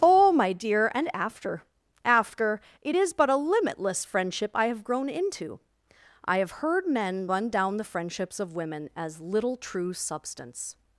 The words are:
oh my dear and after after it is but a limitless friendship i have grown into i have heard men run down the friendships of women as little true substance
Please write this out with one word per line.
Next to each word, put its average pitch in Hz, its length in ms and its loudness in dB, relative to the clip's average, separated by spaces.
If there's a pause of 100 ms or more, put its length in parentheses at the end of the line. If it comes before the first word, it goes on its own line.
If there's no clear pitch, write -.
oh 370 300 10
my 233 200 4
dear 214 440 0
and 311 180 -2
after 185 500 -6 (420)
after 220 560 2 (200)
it 302 140 -2
is 370 200 2
but 277 180 4
a 269 40 6
limitless 285 680 0
friendship 185 480 -2
i 226 140 2
have 220 160 -6
grown 269 260 -2
into 277 500 -6 (640)
i 185 140 0
have 190 240 -4
heard 359 240 0
men 190 420 -2
run 190 240 -2
down 196 280 0
the 214 80 -6
friendships 175 560 -6
of 170 160 -6
women 156 400 -6
as 160 240 -8
little 220 340 -2
true 180 380 -6
substance - 840 -10 (240)